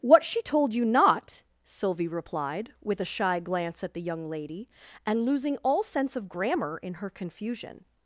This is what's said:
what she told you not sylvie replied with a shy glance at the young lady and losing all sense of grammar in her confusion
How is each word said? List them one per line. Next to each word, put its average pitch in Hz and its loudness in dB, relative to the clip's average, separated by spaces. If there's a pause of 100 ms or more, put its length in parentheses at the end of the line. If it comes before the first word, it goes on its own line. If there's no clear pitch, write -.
what 285 10
she - -2
told 285 2
you 240 0
not 233 2 (200)
sylvie 175 -2
replied 165 -6
with 208 -2
a 185 -2
shy 185 0
glance 170 -4
at 180 -8
the 175 -6
young 165 -6
lady 156 -8 (380)
and 226 2
losing 277 0
all 285 2
sense 269 -2
of 208 -6
grammar 185 -2
in 180 -8
her 190 -8
confusion - -10 (200)